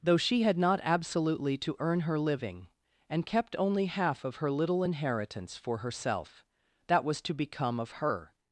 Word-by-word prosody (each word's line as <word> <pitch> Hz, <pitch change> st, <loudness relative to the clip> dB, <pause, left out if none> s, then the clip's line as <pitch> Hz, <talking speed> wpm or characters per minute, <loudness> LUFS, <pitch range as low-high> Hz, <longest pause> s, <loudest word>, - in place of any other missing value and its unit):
Though 175 Hz, +1 st, +7 dB
she 240 Hz, +8 st, +3 dB
had 210 Hz, -5 st, +4 dB
not 180 Hz, +2 st, +4 dB
absolutely 160 Hz, -4 st, +1 dB
to 155 Hz, +1 st, -3 dB
earn 165 Hz, +4 st, +1 dB
her 160 Hz, -1 st, 0 dB
living, 120 Hz, -, -2 dB, 0.4 s
and 165 Hz, +2 st, -1 dB
kept 230 Hz, +5 st, 0 dB
only 195 Hz, +1 st, +2 dB
half 175 Hz, -7 st, -1 dB
of 130 Hz, -3 st, -5 dB
her 150 Hz, -2 st, 0 dB
little 165 Hz, +6 st, +2 dB
inheritance 120 Hz, -, -3 dB
for 120 Hz, -2 st, -4 dB
herself, 120 Hz, +1 st, -4 dB, 0.4 s
that 175 Hz, 0 st, +5 dB
was 150 Hz, -1 st, -1 dB
to 175 Hz, -, -2 dB
become 135 Hz, -5 st, -2 dB
of 115 Hz, +1 st, -5 dB
her? 150 Hz, -, -3 dB
155 Hz, 175 wpm, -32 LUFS, 135-175 Hz, 0.4 s, Though